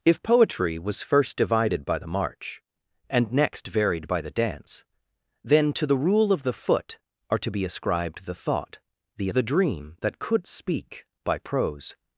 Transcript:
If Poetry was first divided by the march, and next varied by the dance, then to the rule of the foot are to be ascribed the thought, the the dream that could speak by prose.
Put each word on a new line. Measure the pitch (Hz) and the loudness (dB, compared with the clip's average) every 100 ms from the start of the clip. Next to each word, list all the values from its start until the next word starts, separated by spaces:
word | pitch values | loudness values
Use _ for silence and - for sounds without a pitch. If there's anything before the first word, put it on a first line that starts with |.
If | - 170 | 4 2
Poetry | - 247 233 - 90 82 | 2 4 4 2 -2 -2
was | 92 101 | -4 -4
first | - 143 135 - | 2 2 2 0
divided | 98 113 113 82 | 2 2 2 0
by | 73 80 | -2 -4
the | 80 | -2
march, | 92 85 - - - _ _ _ _ _ | -2 -2 -6 -14 -14 _ _ _ _ _
and | 123 110 | 0 2
next | 127 147 - - | 0 0 -2 -4
varied | 110 104 85 80 | 0 2 0 -2
by | 90 | -4
the | 78 | -2
dance, | - 113 73 - - _ _ _ _ _ _ | -2 -2 -4 -8 -10 _ _ _ _ _ _
then | 117 151 151 | 2 2 4
to | - | 0
the | 139 135 | 0 2
rule | 156 208 214 | 4 2 2
of | 180 | 2
the | 131 | 0
foot | - - 156 - - _ _ _ | -4 0 0 0 -20 _ _ _
are | 110 | -2
to | 117 | -2
be | 101 | -2
ascribed | 90 - 104 87 85 - | -2 -4 -2 -2 -2 -8
the | 90 | -10
thought, | 87 - 104 - - _ _ _ - | -6 -2 -2 -4 -18 _ _ _ -6
the | 95 | 0
the | 120 | 0
dream | 113 151 180 85 73 82 | 2 2 2 -2 -8 -6
that | 107 - | -6 -4
could | - 220 175 | -2 -2 0
speak | - - 143 - - _ _ | -4 -2 -4 -6 -20 _ _
by | - 78 | -4 -2
prose. | - 139 95 73 - - _ | -2 0 0 -2 -10 -10 _